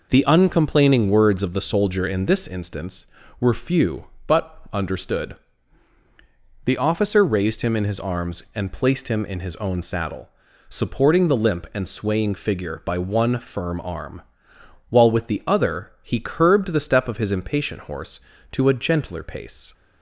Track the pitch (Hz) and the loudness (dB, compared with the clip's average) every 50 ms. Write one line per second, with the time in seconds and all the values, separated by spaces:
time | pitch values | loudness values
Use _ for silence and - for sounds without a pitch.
0 | _ _ - 135 - 139 156 175 190 180 - 170 156 - - 151 143 139 139 123 | _ _ 2 2 4 6 6 6 6 4 4 2 0 2 4 4 6 6 6 4
1 | 107 95 101 107 110 107 101 87 98 87 87 98 - - - 101 101 95 90 95 | 4 4 4 4 4 4 4 2 -2 -2 -2 -4 -4 0 0 0 0 0 0 -2
2 | 92 85 95 92 95 - 185 196 - - 92 92 87 - - 73 80 92 - - | -4 -2 -2 -2 0 0 0 0 -2 -6 -8 -8 -8 -8 -8 -8 -10 -10 -12 -14
3 | - _ _ _ - - - - 120 123 113 - - - 175 170 120 85 69 60 | -16 _ _ _ -20 -20 -8 0 2 2 2 0 -2 0 2 2 2 0 -2 -8
4 | - - - - - - 151 165 165 - - - - - - 101 98 90 95 92 | -12 -18 -20 -18 -2 0 0 0 0 -4 -20 -20 -16 -8 -6 -4 -2 -2 -4 -6
5 | - - 104 85 80 - - _ _ _ _ _ _ _ _ _ _ _ _ _ | -4 -4 -4 -4 -4 -8 -12 _ _ _ _ _ _ _ _ _ _ _ _ _
6 | _ _ _ - _ _ _ _ _ _ _ - - 131 131 - 127 151 170 - | _ _ _ -20 _ _ _ _ _ _ _ -6 -2 -2 0 2 0 0 0 0
7 | 208 - - 208 202 147 110 101 98 110 107 - - 117 113 110 104 101 101 - | -2 2 4 2 4 4 2 2 2 0 0 0 -2 0 0 0 0 -2 -4 -4
8 | - 95 90 87 87 87 85 - - _ _ 107 101 92 - - - 131 135 135 | -6 -4 -4 -4 -4 -4 -6 -8 -12 _ _ -6 -6 -6 -4 0 0 0 0 0
9 | - - 113 107 107 - 95 87 90 92 85 - 107 98 92 87 82 - - 87 | -2 -2 -2 -2 -2 -4 -6 -6 -6 -8 -8 -6 -4 -4 -2 -2 -4 -4 -4 -4
10 | 82 76 73 65 - _ _ _ _ _ _ _ _ - - - 110 - - - | -4 -6 -8 -10 -14 _ _ _ _ _ _ _ _ -10 -4 -4 -4 -4 0 2
11 | 135 147 160 185 180 160 143 113 110 110 90 85 - - - 104 92 - - - | 4 4 4 4 4 2 2 2 2 0 0 0 -8 -8 -6 -6 -4 -4 -6 -4
12 | - 104 107 110 110 104 98 - - 110 101 90 90 80 80 80 _ - 90 90 | -2 -2 0 0 0 -2 -2 -2 -2 -4 -2 -2 -4 -8 -10 -8 _ -4 -4 -2
13 | 90 95 101 113 117 120 123 120 - - - 101 90 87 87 87 - 90 85 80 | -4 -2 0 0 0 0 0 -2 -6 -8 -8 -6 -6 -4 -6 -6 -6 -8 -8 -8
14 | 76 71 - 90 - _ _ _ _ _ _ - - - - _ _ _ 113 120 | -10 -12 -14 -18 -20 _ _ _ _ _ _ -20 -20 -20 -20 _ _ _ 6 6
15 | 117 117 110 113 - - 110 - - - 196 202 139 87 78 87 98 - _ _ | 6 6 4 2 0 -2 -4 -4 0 0 0 2 2 0 -2 -6 -10 -14 _ _
16 | _ - 120 113 - - - - 160 170 196 208 190 - 160 151 - - 135 127 | _ -4 -4 -4 -4 -8 0 2 4 6 6 4 2 0 -2 -2 0 2 2 2
17 | - - 107 104 113 95 101 95 90 - - 147 143 - - 78 - - 73 69 | 2 0 -4 -4 -2 -2 -2 -2 -2 -4 -4 -4 -4 -6 -10 -12 -12 -12 -10 -10
18 | 76 - - - _ _ _ _ _ _ - - 131 135 139 120 - - 165 156 | -10 -12 -14 -14 _ _ _ _ _ _ -4 2 2 2 2 2 0 0 0 0
19 | 135 - 85 80 - - - - 55 - - - - - - _ _ _ _ _ | -2 -4 -10 -10 -10 -10 -12 -12 -12 -12 -12 -12 -14 -16 -20 _ _ _ _ _